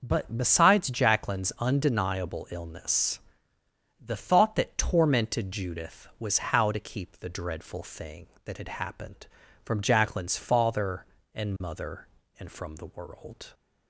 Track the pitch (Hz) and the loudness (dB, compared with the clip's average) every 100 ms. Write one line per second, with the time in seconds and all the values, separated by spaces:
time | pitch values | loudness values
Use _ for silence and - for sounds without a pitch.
0 | 120 156 - 113 120 - 175 202 - 123 | 0 -2 0 -2 2 6 8 6 2 2
1 | 117 110 - 98 92 - 120 139 143 110 | 4 4 0 -4 -4 -2 0 2 2 2
2 | 92 95 87 82 87 87 85 80 - - | 0 0 -4 -6 -6 -8 -8 -10 -2 0
3 | - - - _ _ _ _ _ _ _ | 0 -4 -14 _ _ _ _ _ _ _
4 | 113 107 - 180 214 - - - - 170 | -8 -8 4 6 6 2 -2 -2 2 4
5 | 156 127 110 - 95 98 90 85 82 - | 6 4 2 -2 -4 -4 -4 -6 -8 -12
6 | - - 110 - - 123 107 104 - 101 | -20 -8 -4 -2 2 2 2 0 -6 -10
7 | 90 _ 92 90 87 80 - 85 - - | -10 _ -8 -6 -4 -6 -6 -10 -10 -12
8 | 80 80 - _ - 95 - - 92 - | -12 -12 -18 _ -12 -10 -8 -6 -8 -8
9 | 90 - - - - - - 110 101 113 | -14 -14 -20 -20 -20 -20 -2 0 4 4
10 | 107 101 90 - - 120 113 110 98 90 | 4 -2 -4 -6 2 2 4 0 -2 -4
11 | - _ _ 113 107 98 87 82 78 80 | -10 _ _ -6 -4 -4 -4 -6 -6 -8
12 | - _ _ _ 90 - 82 78 80 85 | -16 _ _ _ -14 -10 -10 -10 -12 -12
13 | 85 - - - - _ _ _ | -14 -14 -16 -16 -18 _ _ _